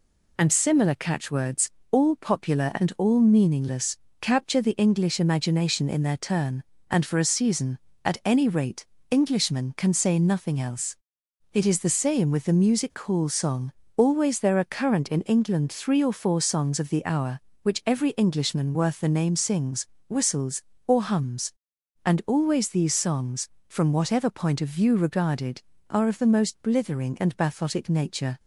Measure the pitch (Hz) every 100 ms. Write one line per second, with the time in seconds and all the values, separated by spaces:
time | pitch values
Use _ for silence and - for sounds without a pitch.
0 | _ _ _ - 165 - 294 311 190 143
1 | 170 160 - 139 131 127 - - _ 254
2 | 294 311 - 196 - 143 139 - 180 -
3 | 202 240 226 214 185 143 135 131 - -
4 | - _ - 262 - 262 226 208 208 196
5 | 180 - 165 160 170 165 165 - 143 151
6 | 147 143 - 185 135 131 - - _ 180
7 | 156 165 160 - 247 180 131 127 - -
8 | - 180 196 247 269 170 127 - - -
9 | _ 262 285 247 - 135 127 - 190 175
10 | 190 170 175 196 - 143 127 123 - -
11 | _ _ _ _ _ 214 196 180 180 -
12 | 285 302 151 151 175 175 202 226 262 -
13 | - 180 156 - 160 131 131 - - -
14 | 247 302 294 240 202 190 180 - 262 196
15 | 143 156 - 226 220 175 147 - - 277
16 | 277 214 196 170 - 165 143 143 147 156
17 | 165 156 131 127 - - 208 196 - 247
18 | 285 - 208 151 143 147 143 147 165 -
19 | 160 156 170 170 - 190 131 131 - -
20 | _ 254 - 147 131 131 _ - - 247
21 | 202 190 127 123 - _ _ _ _ _
22 | 185 170 - 269 311 294 208 185 160 -
23 | 185 139 123 127 - - _ - 156 151
24 | 165 233 247 - 165 143 143 151 226 226
25 | 165 185 170 143 131 127 - - _ 208
26 | 220 208 233 214 220 - 220 247 233 135
27 | 131 131 180 - 156 - 156 160 - 160
28 | 143 - 135 131